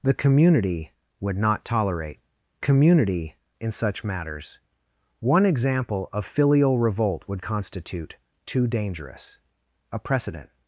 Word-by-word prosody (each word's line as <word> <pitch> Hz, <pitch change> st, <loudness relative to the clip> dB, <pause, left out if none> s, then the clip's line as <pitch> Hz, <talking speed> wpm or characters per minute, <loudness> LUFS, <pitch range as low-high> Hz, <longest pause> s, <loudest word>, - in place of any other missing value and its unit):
The 135 Hz, 0 st, +3 dB
community 135 Hz, -, +3 dB, 0.3 s
would 100 Hz, -1 st, -4 dB
not 110 Hz, +1 st, +1 dB
tolerate 95 Hz, -10 st, -3 dB, 0.4 s
community 135 Hz, -, +3 dB, 0.2 s
in 115 Hz, 0 st, -3 dB
such 105 Hz, -1 st, -1 dB
matters: 80 Hz, -6 st, -7 dB, 0.6 s
one 150 Hz, -, +4 dB
example 130 Hz, -, 0 dB
of 105 Hz, -1 st, -4 dB
filial 145 Hz, 0 st, +3 dB
revolt 110 Hz, -5 st, 0 dB
would 100 Hz, -2 st, -7 dB
constitute 95 Hz, -5 st, -6 dB, 0.3 s
too 125 Hz, -2 st, 0 dB
dangerous 95 Hz, -, -6 dB, 0.5 s
a -, -, -5 dB
precedent. -, -, -3 dB
105 Hz, 110 wpm, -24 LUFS, 95-135 Hz, 0.6 s, one